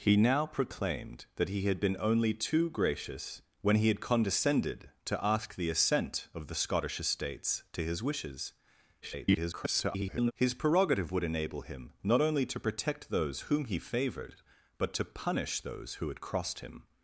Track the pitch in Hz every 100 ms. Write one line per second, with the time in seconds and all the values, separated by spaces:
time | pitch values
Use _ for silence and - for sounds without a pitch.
0 | - 104 113 139 156 - 131 - 98 69
1 | 57 58 - - 90 98 98 90 98 95
2 | 107 113 113 107 - 160 170 151 87 73
3 | - 67 - - _ _ 101 107 110 104
4 | - 120 101 - 143 143 78 60 - _
5 | - - 104 110 - - 82 80 - 147
6 | 73 - - 85 71 - - 87 73 -
7 | 80 - 73 65 - - - - 82 87
8 | 123 147 73 65 - _ _ _ _ _
9 | - 73 58 90 82 80 - - 90 95
10 | 95 - 120 - 127 123 151 175 185 117
11 | 82 90 85 80 78 76 69 67 62 _
12 | 98 123 156 151 131 110 110 - - 143
13 | - 98 76 67 - 151 120 87 - 120
14 | 135 71 58 - _ _ _ _ 92 -
15 | 92 - 180 180 73 - 69 53 55 -
16 | 78 69 - 92 85 - 57 60 - _